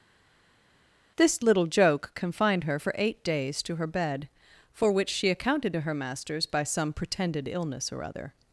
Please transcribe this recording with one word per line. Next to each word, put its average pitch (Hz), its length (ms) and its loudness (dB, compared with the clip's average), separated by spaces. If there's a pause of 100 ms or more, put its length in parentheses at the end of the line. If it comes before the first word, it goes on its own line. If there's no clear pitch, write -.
(1160)
This 320 280 4
little 202 240 6
joke 160 500 4
confined 185 480 0
her 147 160 -2
for - 180 -4
eight - 260 -2
days 147 400 -2
to 170 120 -6
her 160 120 -4
bed, 151 400 -4 (460)
for 214 180 2
which 196 180 0
she - 200 0
accounted 214 460 0
to 165 80 -2
her 151 140 -4
masters 143 500 -6
by 147 180 -2
some 151 300 -2
pretended 165 560 -4
illness 147 420 -6
or 131 120 -8
other. - 320 -10 (180)